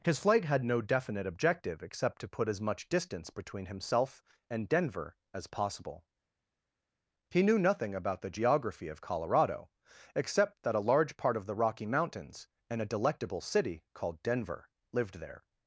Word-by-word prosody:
His 170 -4 +3
flight 210 - +5
had 140 -4 +2
no 120 0 +2
definite 105 -4 -1
objective 90 -3 0
except - - -3
to - - -9
put - - -1
as 110 -1 -2
much 105 -1 -3
distance 175 - -2
between 95 -2 -10
himself 95 -3 -1 0.3
and 110 -3 -4
Denver 160 -4 0 0.2
as - - -8
possible. 100 -1 -5 1.3
He 180 - +6
knew 215 +4 +6
nothing 185 - +2
about 95 - -3
the - - -6
geography - - +1
of - - -11
Colorado, - - +1 0.4
except 205 0 +2
that 115 - 0
a 105 +2 +1
large 150 +3 +5
part 120 - +2
of 110 -4 -5
the 105 - -4
Rocky 110 -1 0
Mountains 140 - -2 0.2
and 115 -1 -3
a 110 - -1
delectable - - -1
city 80 -2 0
called 85 -1 -5
Denver 120 -4 -3 0.2
lived 120 -4 -1
there. - - -12
115 Hz, 165 wpm, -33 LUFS, 100-160 Hz, 1.3 s, He